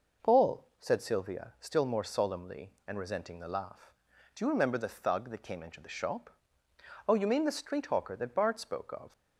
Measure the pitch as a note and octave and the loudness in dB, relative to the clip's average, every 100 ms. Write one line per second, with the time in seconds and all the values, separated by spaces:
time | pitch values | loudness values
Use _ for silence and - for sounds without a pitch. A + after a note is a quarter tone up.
0 | _ _ - B3 G3 - _ _ - A2+ | _ _ 6 8 8 2 _ _ 0 0
1 | - G#2+ F#2 F2+ - - - D#3+ C3 A2+ | 2 -2 0 -8 -10 -16 0 2 2 0
2 | G2 - G2+ F#2 F2+ C#2 G2 _ - G#2 | 0 0 2 0 -8 -12 -14 _ -8 -6
3 | F#2 F#2+ E2+ E2+ E2+ F#2+ F#2 - - _ | -4 -4 -6 -12 -6 -6 -6 -16 -20 _
4 | _ - - - B3 C#4+ C3 B2 A2 - | _ -20 -20 -4 0 4 4 2 -2 -2
5 | - F#2 B2 A2 - F2+ E2 - D#2+ - | 0 0 -2 -12 -8 -10 -10 -16 -14 -6
6 | E2+ G#3 - _ _ _ _ _ - - | -4 -4 -10 _ _ _ _ _ -20 -6
7 | - G#3+ G3+ C4 D4+ - - D4 - A#2 | 2 2 4 2 2 -2 -4 -4 0 -2
8 | - F#2+ B2 - G#3+ A3+ - C#2 - - | -2 -6 -2 2 2 0 -6 -8 -6 -12
9 | - _ _ | -14 _ _